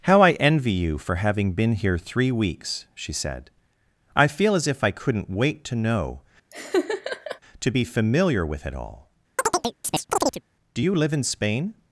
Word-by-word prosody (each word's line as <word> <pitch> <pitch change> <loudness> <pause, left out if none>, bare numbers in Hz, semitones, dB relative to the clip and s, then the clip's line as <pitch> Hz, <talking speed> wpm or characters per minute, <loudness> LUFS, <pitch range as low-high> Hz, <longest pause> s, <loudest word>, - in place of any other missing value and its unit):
"How 195 +2 +8
I 185 -3 +10
envy 145 -5 +3
you 85 -5 -1
for 90 - -4
having 105 0 0
been 110 +4 +2
here 95 -5 0
three 125 +9 0
weeks!" 105 - -3
she - - -8
said. 65 -4 -5 0.6
"I 140 - +8
feel 195 +8 +2
as 175 - +1
if 140 -5 -2
I 105 - +5
couldn't 95 0 -3
wait 130 +10 -1
to 125 - -5
know, 105 - -2 1.4
to - - 0
be 125 -3 +1
familiar 120 - +2
with 75 -1 -7
it - - -9
all. - - -13 1.6
Do 120 - -2
you 190 +3 +2
live 155 -1 +2
in 140 -5 0
Spain?" 125 - -1
115 Hz, 160 wpm, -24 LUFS, 95-145 Hz, 1.6 s, I